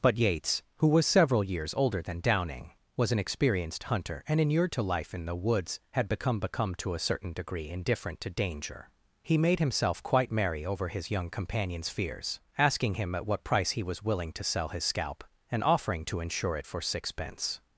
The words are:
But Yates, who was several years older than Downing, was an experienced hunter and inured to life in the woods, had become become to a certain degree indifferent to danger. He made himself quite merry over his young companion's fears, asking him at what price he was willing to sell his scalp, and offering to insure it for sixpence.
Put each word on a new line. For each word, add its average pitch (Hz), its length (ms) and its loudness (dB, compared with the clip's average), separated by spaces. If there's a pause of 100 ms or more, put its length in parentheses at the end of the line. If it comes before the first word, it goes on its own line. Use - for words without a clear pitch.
But 117 160 4
Yates, 98 460 2 (140)
who 156 100 4
was 156 180 6
several 127 380 6
years 87 320 -2
older 107 260 2
than 85 200 -4
Downing, 87 500 0 (260)
was 120 140 2
an 113 80 4
experienced 95 640 0
hunter 90 440 -2
and 156 140 2
inured 160 300 2
to 127 100 -2
life 90 320 0
in 85 140 -4
the 87 80 -2
woods, 95 440 0 (120)
had 117 180 0
become 113 300 0
become 98 360 -2
to 90 200 -2
a 82 40 -4
certain - 340 -2
degree 85 360 -6
indifferent 90 520 -2
to - 100 -6
danger. 85 580 -4 (320)
He 160 160 2
made 165 220 4
himself 120 420 2
quite 131 300 2
merry 87 340 0
over 92 220 -2
his 87 240 -4
young 92 180 0
companion's 90 600 -4
fears, - 500 -4 (180)
asking 135 380 2
him 90 180 -2
at 90 140 -2
what 104 160 0
price 101 280 2
he 110 120 -4
was - 200 -4
willing 90 300 -2
to - 100 -8
sell 82 260 -2
his 87 140 -6
scalp, - 400 -4 (280)
and 113 120 0
offering 104 420 2
to 92 140 -2
insure 85 360 -2
it 73 120 -6
for 87 160 -6
sixpence. - 800 -6 (200)